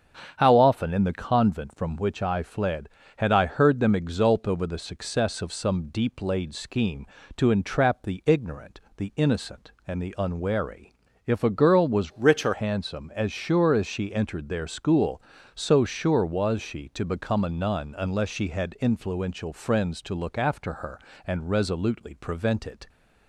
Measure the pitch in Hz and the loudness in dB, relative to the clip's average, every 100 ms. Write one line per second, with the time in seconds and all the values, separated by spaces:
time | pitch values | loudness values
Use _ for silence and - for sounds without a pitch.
0 | _ - - - 135 120 135 - 82 92 | _ -20 -20 2 6 8 8 4 0 2
1 | 92 82 - 120 113 87 73 - 85 80 | 2 0 0 4 4 2 -10 -6 -6 -2
2 | 101 - 92 90 85 - 98 80 73 _ | -4 -2 -4 -2 -4 -4 -2 -4 -10 _
3 | - - 107 104 87 - 143 131 117 98 | -20 -2 4 4 4 4 4 6 4 4
4 | 85 87 113 110 104 90 87 85 - 92 | 0 2 4 4 0 -2 -2 -6 -8 -12
5 | - - 110 - 87 - 107 95 76 107 | -4 -2 -2 -2 -10 -4 -2 -2 -2 -2
6 | 120 - 95 95 85 - - 123 107 69 | -4 -2 -2 -2 -4 -10 -6 -2 -2 -4
7 | 67 - - - 123 104 95 - 127 120 | -14 -20 -20 0 2 2 0 2 2 0
8 | - 92 - 156 101 73 - - _ - | -6 -2 2 2 0 -12 -16 -20 _ -8
9 | 101 - 151 113 - - - _ - 90 | -6 0 2 2 -4 -16 -20 _ -8 -6
10 | 90 95 95 85 92 110 73 50 - _ | -6 -4 -2 -2 -2 -2 -4 -10 -20 _
11 | _ _ - 117 117 98 151 185 160 104 | _ _ -4 0 0 4 6 6 4 2
12 | 87 - 131 151 117 101 104 104 - 73 | 0 2 4 4 0 -2 -2 -2 -4 -12
13 | 76 101 107 - - 170 170 120 95 - | -10 -4 -4 -4 0 2 4 2 0 -4
14 | 101 107 107 85 73 85 80 - - 156 | -4 -2 -2 -4 -6 -6 -6 -4 2 2
15 | 82 65 _ - - - - 143 117 - | 2 -2 _ -20 -20 -12 2 2 2 -2
16 | 160 143 85 90 104 110 - 82 73 - | 0 0 0 0 -2 -2 -6 -12 -12 -8
17 | 95 90 - 110 90 82 98 92 73 73 | -4 -4 -2 -2 0 -2 -2 -2 -6 -6
18 | 92 98 104 - 98 90 90 - 123 110 | -4 -2 -4 -4 -6 -4 -6 -2 -2 0
19 | 98 90 92 - 85 - - 110 92 82 | -2 -4 -4 -6 -10 -8 -2 0 0 -6
20 | - 90 85 - 135 - 90 80 73 65 | -6 -6 -4 -2 -4 -4 -10 -10 -12 -14
21 | - - - 90 82 104 95 85 104 117 | -20 -14 -6 -6 -2 -2 0 -2 -2 -4
22 | - 71 - 85 110 110 - - - _ | -10 -14 -8 -4 -2 -2 -6 -16 -20 _
23 | _ _ | _ _